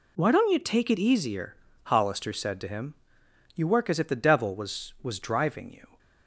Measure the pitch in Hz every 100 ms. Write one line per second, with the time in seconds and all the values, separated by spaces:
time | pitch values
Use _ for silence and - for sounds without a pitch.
0 | _ - 185 330 453 349 - 226 233 202
1 | 214 254 135 98 - - - _ - 120
2 | 101 98 110 101 107 95 95 104 139 -
3 | _ _ _ _ _ - 160 233 233 160
4 | 156 123 151 147 107 95 101 - - -
5 | 131 95 - 113 151 - - - - _
6 | _ _